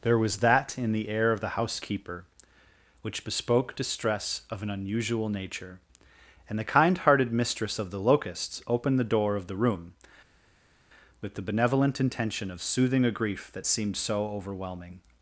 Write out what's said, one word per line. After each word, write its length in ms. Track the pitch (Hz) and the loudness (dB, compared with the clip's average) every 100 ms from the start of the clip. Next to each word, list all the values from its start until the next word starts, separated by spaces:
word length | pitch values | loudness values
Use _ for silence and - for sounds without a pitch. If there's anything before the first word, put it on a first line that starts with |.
There 160 | 117 117 | 4 4
was 200 | 110 - | 2 4
that 380 | 117 131 143 - | 6 6 2 -4
in 160 | 117 | -2
the 160 | 110 107 | -2 -2
air 220 | 110 113 | 0 2
of 100 | 107 | 0
the 80 | 98 | -2
housekeeper 760 | - 117 - - 98 - 87 87 - _ _ _ _ _ _ | -2 -4 -4 -6 -6 -6 -14 -14 -20 _ _ _ _ _ _
which 200 | 110 - | -10 -8
bespoke 520 | - - - 120 131 | -6 -6 2 2 2
distress 680 | - 120 - 113 104 - - - | -6 -6 -2 -2 -2 -4 -10 -8
of 100 | 101 | -8
an 80 | 104 | -6
unusual 580 | 98 98 113 113 117 110 | -6 -4 -4 -2 -2 -2
nature, 520 | 101 95 - 92 92 _ _ - - - _ - | -4 -6 -10 -12 -18 _ _ -20 -20 -20 _ -8
and 120 | 107 | -6
the 40 | |
kind 360 | 107 143 165 185 | 4 6 6 6
hearted 340 | - 139 123 | 6 6 4
mistress 460 | 117 120 - 107 - | 2 0 -2 -4 -4
of 100 | 95 | -6
the 100 | 98 | 0
Locusts 600 | 104 147 98 85 - - - | 4 4 2 -8 -10 -10 -4
opened 320 | 120 139 131 | -2 2 0
the 40 | |
door 320 | 113 110 104 | 2 2 2
of 120 | 101 90 | -2 -4
the 80 | |
room, 380 | 95 120 92 85 - - - _ _ _ _ _ _ _ - _ _ | 0 0 0 -8 -20 -20 -20 _ _ _ _ _ _ _ -20 _ _
with 140 | 101 | -10
the 80 | - | -8
benevolent 580 | 92 107 120 135 143 131 | -2 2 4 4 2 2
intention 480 | 135 - 110 - 98 | -2 0 -4 -4 -8
of 140 | 87 | -8
soothing 420 | - - 127 131 | -4 2 4 4
a 60 | 120 | 2
grief 400 | 104 110 95 - | 2 -2 -4 -8
that 140 | 95 | -8
seemed 320 | - - 104 95 | -4 -2 -2 -4
so 300 | - 104 107 | -2 -2 -2
overwhelming. 720 | 104 95 95 92 90 87 90 _ _ | -6 -8 -8 -8 -8 -12 -18 _ _